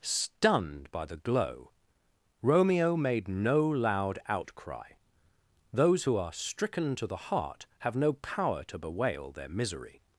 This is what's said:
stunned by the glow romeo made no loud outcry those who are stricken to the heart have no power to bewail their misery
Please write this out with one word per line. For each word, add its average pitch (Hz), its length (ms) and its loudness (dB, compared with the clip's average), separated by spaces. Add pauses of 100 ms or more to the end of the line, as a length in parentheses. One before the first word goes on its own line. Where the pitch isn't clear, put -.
stunned 80 880 0
by 80 140 -4
the 80 120 -10
glow 76 540 0 (720)
romeo 170 560 4
made 127 300 0
no 117 400 2
loud 104 500 0 (100)
outcry - 680 -6 (800)
those 170 340 4
who 127 120 2
are 87 160 -2
stricken - 640 -4
to 113 100 -4
the 92 100 -4
heart 85 500 -4 (140)
have 120 160 -2
no 147 180 2
power 131 500 -2
to - 140 -10
bewail 80 540 -4
their 69 160 -10
misery 90 540 -6 (160)